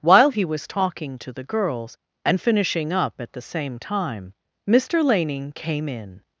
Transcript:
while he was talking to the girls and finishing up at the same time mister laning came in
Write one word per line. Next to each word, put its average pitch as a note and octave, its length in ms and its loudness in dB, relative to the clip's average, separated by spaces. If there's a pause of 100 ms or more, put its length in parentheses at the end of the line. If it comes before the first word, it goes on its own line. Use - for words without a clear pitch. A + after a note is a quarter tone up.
while G#3 300 8
he G#3+ 120 -2
was D#3 220 -4
talking D#3+ 540 -4
to - 120 -12
the C3 120 -10
girls C3+ 520 -4 (300)
and F#3 160 4
finishing F3+ 500 0
up E3+ 280 0
at A#2+ 140 -10
the B2+ 80 -10
same C#3 360 -6
time A#2 560 -6 (320)
mister B3+ 380 4
laning D3+ 480 0
came D3+ 360 -4
in G#2 340 -10 (200)